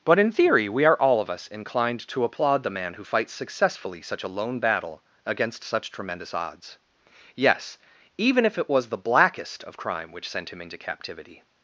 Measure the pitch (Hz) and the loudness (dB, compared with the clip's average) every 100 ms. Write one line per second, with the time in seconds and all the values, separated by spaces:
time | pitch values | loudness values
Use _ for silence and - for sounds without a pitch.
0 | - 175 214 220 349 160 104 117 151 - | 6 6 6 4 4 4 2 4 4 6
1 | 135 117 95 90 - 107 104 123 120 120 | 4 4 2 -6 -8 -12 -6 -2 -2 -2
2 | - 131 117 - 147 139 117 98 90 90 | -6 -2 -2 0 0 2 -2 -4 -6 -8
3 | 95 113 113 - 131 - 196 - 101 87 | -2 -2 -2 -8 -10 0 0 0 -10 -10
4 | - 104 95 95 113 127 113 107 87 78 | -8 -8 -6 -4 -4 0 0 0 -2 -12
5 | _ _ - 107 117 - - 110 - - | _ _ -8 -2 -2 -4 -4 -4 -4 -10
6 | 98 87 85 85 82 76 - - _ _ | -8 -8 -6 -6 -6 -10 -20 -20 _ _
7 | _ - - - 127 - - - _ _ | _ -20 -18 2 2 2 -4 -18 _ _
8 | _ - 233 254 226 180 156 139 117 110 | _ 0 2 4 2 0 2 0 0 -6
9 | 110 127 175 - 82 - - - 110 85 | 2 6 4 2 -14 -14 -16 -8 -6 -6
10 | 80 87 - 95 85 90 85 85 - 80 | -8 -12 -8 -8 -8 -12 -14 -12 -10 -10
11 | - 82 73 - _ _ | -10 -14 -16 -20 _ _